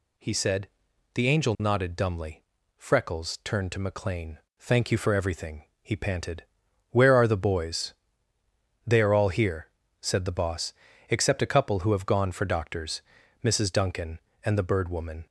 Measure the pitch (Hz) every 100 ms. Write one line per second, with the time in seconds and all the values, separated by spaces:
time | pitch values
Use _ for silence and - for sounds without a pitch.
0 | _ _ - 104 107 95 101 _ _ _
1 | _ - 123 156 135 104 107 101 90 87
2 | 95 85 78 - _ _ _ _ - 135
3 | - 82 87 - - 107 92 98 95 -
4 | - 87 80 80 _ _ - 123 110 113
5 | - 101 95 87 80 76 _ _ - 110
6 | - 90 - 82 _ _ _ _ _ 117
7 | 135 127 117 104 101 92 82 - - _
8 | _ _ _ _ _ _ _ _ - 113
9 | 104 104 101 107 104 82 - _ _ _
10 | - 101 92 90 85 82 - _ - _
11 | _ 117 - 139 123 143 - 98 101 101
12 | 95 101 95 - 98 87 78 85 80 -
13 | _ _ _ _ 120 - 104 - 95 90
14 | 82 82 _ _ - 104 92 95 90 87
15 | 82 80 -